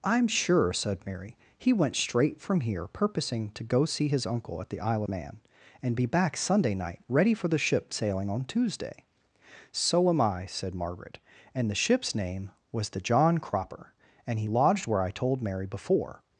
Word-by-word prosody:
"I'm 235 +1 +4
sure," 180 - +3
said 100 0 -2
Mary, 95 +4 -10 0.2
"he 255 - +2
went 160 - +2
straight 125 +5 +1
from 190 -4 +1
here, 100 -9 -4
purposing 135 - -2
to 110 - -10
go 125 +5 +3
see 150 -1 0
his 140 -3 0
uncle 115 0 -5
at - - -11
the - - -6
Isle 110 -1 -1
Man, 90 -7 -8 0.4
and 120 -2 -1
be 125 +1 +1
back 170 +3 +2
Sunday 185 - +2
night, 90 -2 -6
ready 180 - +5
for 180 -4 -3
the 160 -2 +2
ship - - +1
sailing 100 -2 -2
on 125 +6 -3
Tuesday." 230 - -3 0.7
"So 175 +1 +3
am 165 -3 +3
I," 95 -7 +1
said 95 -1 -6
Margaret. 85 -1 -8 0.3
"And 125 -4 -1
the 105 - -3
ship's 245 - +2
name 95 -1 -5 0.2
was 110 -2 -3
the 95 - -7
John 150 - +5
Cropper, 95 - -5 0.3
and 115 -2 -2
he 110 - -2
lodged 120 - +3
where 105 -4 +1
I 90 - -2
told 130 +3 -1
Mary 95 -2 -4
before. - - -2
120 Hz, 190 wpm, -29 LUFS, 100-160 Hz, 0.7 s, ready